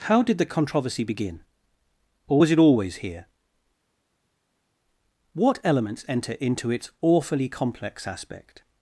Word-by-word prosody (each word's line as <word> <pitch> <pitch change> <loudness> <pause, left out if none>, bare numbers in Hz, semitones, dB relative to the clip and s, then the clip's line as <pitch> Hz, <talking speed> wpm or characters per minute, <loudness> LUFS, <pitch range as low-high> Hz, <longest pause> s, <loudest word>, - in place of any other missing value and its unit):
How 225 +3 +5
did 230 -4 0
the 175 - +1
controversy 150 -6 -2
begin? 105 -7 -7 0.9
or 140 +2 +4
was 165 -1 +6
it 165 - +3
always 115 - +5
here? 85 -3 -11 2.1
What 250 +10 +2
elements 125 - -1
enter 120 -4 -4
into 125 -2 -3
its 120 - -5
awfully 155 -5 +2
complex 125 -2 -7
aspect? - - -13
135 Hz, 120 wpm, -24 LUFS, 115-165 Hz, 2.1 s, was